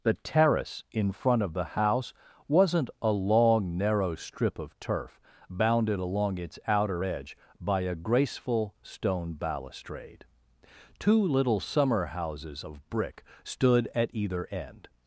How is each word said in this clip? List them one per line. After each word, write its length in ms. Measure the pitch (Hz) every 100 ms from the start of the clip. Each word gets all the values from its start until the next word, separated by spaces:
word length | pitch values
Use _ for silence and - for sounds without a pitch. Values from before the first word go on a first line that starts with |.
The 120 | -
terrace 680 | 101 - 156 156 90 - - _
in 200 | 113 101
front 300 | 95 131 120
of 120 | 98
the 100 | 85
house 500 | 85 - 107 117 131 _ - - -
wasn't 420 | 156 190 170 127 _
a 100 | 110
long 680 | 104 95 110 117 113 92 87
narrow 380 | 104 107 92
strip 420 | 82 - - 110 -
of 220 | 76 _
turf, 400 | - 90 - _ _ _ -
bounded 500 | 92 110 117 110 98
along 380 | 92 98 101 90
its 200 | 87 - -
outer 380 | 104 104 87
edge 340 | 95 76 67 - _ _
by 220 | 87 95
a 140 | 92 85
graceful 760 | 87 120 143 - - 117 104 _
stone 520 | - - 107 92 85
balustrade. 920 | 76 82 71 65 - - 73 - - - _ _ _ - - - -
Two 220 | 202 220
little 380 | 190 135 127 104
summer 460 | - 151 135 110 82
houses 580 | 87 82 73 78 73
of 240 | 80 78 _
brick 340 | 113 82 - - -
stood 440 | - - 127 120 120
at 160 | 120 117
either 320 | 110 101 90 87
end. 360 | 95 73 - - _